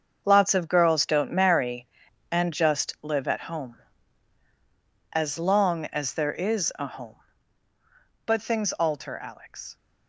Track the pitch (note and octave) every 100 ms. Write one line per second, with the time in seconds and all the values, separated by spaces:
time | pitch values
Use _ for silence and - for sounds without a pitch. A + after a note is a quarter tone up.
0 | _ _ - G3+ G3 F#3+ E3 F3+ E3+ D#3
1 | - D3+ C#3+ F3+ F#3+ E3 B2 B2 - _
2 | _ _ _ F3 F3 - D#3+ D3 - -
3 | - D3 C3+ A2 - E3 B2+ - _ _
4 | _ _ _ _ _ _ _ _ _ _
5 | _ D#3+ D3+ E3 E3+ G#3 F#3+ E3+ D#3+ D3
6 | C#3+ - D3 D3 F#3+ A3+ - - C#3+ -
7 | A2+ A2 _ _ _ _ _ _ _ _
8 | _ _ - A3 - A3+ G#3 - E3 D3
9 | - B2 B2 A2+ - - - - _ _